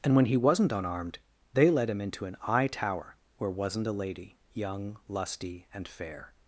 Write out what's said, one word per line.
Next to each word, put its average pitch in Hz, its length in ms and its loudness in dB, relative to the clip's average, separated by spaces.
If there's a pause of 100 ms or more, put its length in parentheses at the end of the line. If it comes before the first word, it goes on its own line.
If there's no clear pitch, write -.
And 135 120 4
when 131 100 8
he 120 120 2
wasn't 160 340 4
unarmed 87 480 -4 (340)
they 151 180 6
led 123 180 2
him 101 120 -2
into 101 240 -6
an 92 160 -10
high 123 260 2
tower 95 500 -4 (200)
where 104 120 -2
wasn't 98 380 -2
a 110 40 -2
lady, 95 460 -6 (160)
young, 101 440 -6 (100)
lusty, 90 680 -8
and 92 140 -10
fair. - 460 -12 (140)